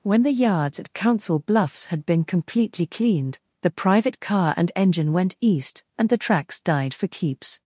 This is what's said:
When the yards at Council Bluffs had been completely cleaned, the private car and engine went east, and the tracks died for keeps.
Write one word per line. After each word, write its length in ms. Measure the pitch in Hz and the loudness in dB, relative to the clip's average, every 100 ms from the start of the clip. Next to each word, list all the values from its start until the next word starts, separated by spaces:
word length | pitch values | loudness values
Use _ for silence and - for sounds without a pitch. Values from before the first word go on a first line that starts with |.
When 200 | 202 220 | 2 2
the 100 | 262 | 2
yards 460 | 254 240 175 147 - | 2 2 2 0 -4
at 160 | - | -14
Council 420 | - 220 226 - 160 | -2 0 0 0 -2
Bluffs 480 | - 220 147 - | 2 0 0 -4
had 220 | - 165 147 | -6 -6 0
been 160 | 165 | 0
completely 640 | 160 180 - 233 220 - 160 | 0 -2 -2 -2 -2 -2 -6
cleaned, 500 | - 233 175 135 - _ _ | -2 0 0 -2 -8 _ _
the 80 | 175 | -2
private 500 | - 185 202 262 - | 0 2 4 2 -6
car 360 | - 208 165 - | -2 0 0 2
and 140 | 175 | 0
engine 380 | - 190 165 151 | 2 2 2 0
went 240 | 165 185 - | 0 -2 0
east, 420 | 233 160 - - _ | 0 0 -4 -14 _
and 140 | - 226 | -4 0
the 80 | |
tracks 460 | 233 - 180 - - | 0 0 -2 -2 -6
died 320 | - 147 135 | -2 0 -2
for 140 | - - | -4 -8
keeps. 520 | - 156 131 - - _ | -2 -4 -4 -10 -12 _